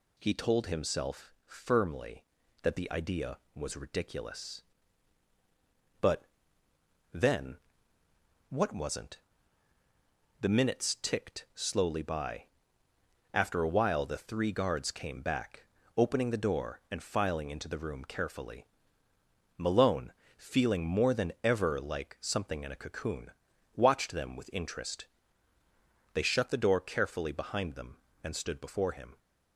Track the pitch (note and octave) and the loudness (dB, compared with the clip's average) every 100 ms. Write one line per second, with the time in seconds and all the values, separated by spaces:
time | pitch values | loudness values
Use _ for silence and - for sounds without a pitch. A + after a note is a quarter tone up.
0 | _ _ G#2+ G2 - A#2 G#2+ E2 - - | _ _ 0 0 4 2 2 -4 -2 -2
1 | C2+ - - _ _ - - A#2+ F#2 C2+ | -4 -6 -16 _ _ -16 2 2 4 -4
2 | A#1 - _ _ _ _ - - F2+ E2+ | -10 -14 _ _ _ _ -2 -2 -4 -4
3 | E2 F2 B1+ C2 _ - C#2+ C#2+ C#2+ - | -2 -2 -4 -8 _ -8 -8 -8 -6 -6
4 | - - A1+ - - - _ _ _ _ | -4 -8 -8 -10 -12 -14 _ _ _ _
5 | _ _ _ _ _ _ _ _ _ _ | _ _ _ _ _ _ _ _ _ _
6 | G2 D#2+ _ _ _ _ _ _ _ _ | 2 2 _ _ _ _ _ _ _ _
7 | _ - C3 G#2+ C2 - _ _ _ _ | _ 2 2 2 -4 -14 _ _ _ _
8 | _ _ _ _ _ B2+ G2+ G2 D#2 - | _ _ _ _ _ -2 -2 -2 -4 -4
9 | A1 - _ _ _ _ _ _ _ _ | -10 -18 _ _ _ _ _ _ _ _
10 | _ _ _ _ G2 G#2+ B2+ - - - | _ _ _ _ 2 4 4 0 -4 -4
11 | - - - - - - - G#2+ F2 D#2+ | -2 -4 -4 -14 -14 -8 -2 2 2 0
12 | D2 D#2+ C2 A1+ - _ _ _ _ _ | -4 -4 -4 -8 -14 _ _ _ _ _
13 | _ _ _ G#2+ F#2+ F2+ E2 F2+ A2+ D2+ | _ _ _ 0 2 2 2 4 4 2
14 | C#2+ D2 - A2 A2 F#2+ F#2+ D#2 - - | 0 -4 -6 -2 0 0 0 0 -2 -6
15 | D#2+ C#2 - C#2+ - - _ _ _ - | -10 -4 -2 -2 -6 -18 _ _ _ 2
16 | A#2+ C3 B2 A2+ G#2+ D#2 A#1 - _ E2+ | 4 4 0 0 0 0 -2 -10 _ -10
17 | - A2 G2+ E2 D2 D2+ E2+ D#2+ D#2 C#2 | -2 0 2 0 -4 -8 -6 -6 -6 -8
18 | C2+ - E2+ - A#1+ A#1+ - _ _ _ | -8 -6 -4 -6 -12 -12 -16 _ _ _
19 | _ _ _ _ _ - F2 F#2+ C3 D2 | _ _ _ _ _ 0 4 8 6 4
20 | B1 - _ _ - C3+ B2 F#2+ E2 F#2+ | -4 -16 _ _ 0 2 4 2 2 4
21 | B2 A2+ F2 - A2+ F#2+ F2 C#2+ C#2+ D2 | 4 4 0 0 2 4 2 0 -4 -6
22 | C#2 - - A2+ G#2 D2+ C#2+ C#2 - - | -6 -8 -4 -2 -2 -6 -6 -10 -10 -6
23 | A#2 D2 A#1 _ _ _ _ - A#2+ C3+ | -4 -6 -10 _ _ _ _ 4 6 6
24 | - E2+ C2 B1+ - - E2 - - - | -2 -4 -6 -8 -8 -6 -6 -8 -10 -10
25 | - _ _ _ _ _ _ _ _ _ | -16 _ _ _ _ _ _ _ _ _
26 | _ F#2 - - B2 B2+ G#2+ G2 - - | _ -2 2 0 0 4 4 4 2 0
27 | G2+ - D#2 D2+ - G2+ F2+ C2+ B1 - | 0 0 -4 -4 -4 -2 -4 -6 -12 -16
28 | _ _ E2 - - D2 - - F#2 C#2+ | _ _ -8 -6 -6 -6 -6 -2 -2 -2
29 | B1 - _ _ _ | -16 -20 _ _ _